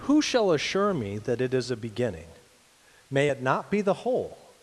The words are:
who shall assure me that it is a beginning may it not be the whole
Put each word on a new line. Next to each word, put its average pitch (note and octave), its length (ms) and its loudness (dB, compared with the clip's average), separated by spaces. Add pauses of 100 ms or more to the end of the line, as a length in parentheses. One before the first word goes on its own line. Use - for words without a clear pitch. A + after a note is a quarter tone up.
who D4+ 200 4
shall A3 300 2
assure F#3+ 420 2
me G#2 260 -4
that A#2 220 -2
it B2+ 120 0
is B2 160 -2
a B2 80 -2
beginning G#2+ 520 -4 (840)
may C#3 200 2
it B2+ 120 -2
not C#3 280 0
be G#3 120 0
the F#3+ 120 2
whole - 720 -4